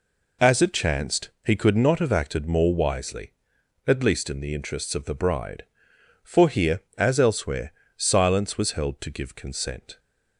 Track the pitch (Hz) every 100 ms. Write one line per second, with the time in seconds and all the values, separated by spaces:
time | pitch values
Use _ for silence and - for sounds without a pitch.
0 | _ _ _ _ 123 127 175 - 82 71
1 | 67 - - _ - 107 110 104 135 165
2 | 160 92 73 78 76 82 85 85 73 65
3 | - 60 - _ _ _ _ _ - 131
4 | 123 85 - 69 73 73 69 69 - 76
5 | - 71 90 73 50 - - _ _ _
6 | _ _ - - 170 110 80 82 _ -
7 | 104 135 120 104 - 65 64 _ _ _
8 | - 101 92 95 101 - - - 71 71
9 | - 71 67 - 69 65 - 60 - -
10 | _ _ _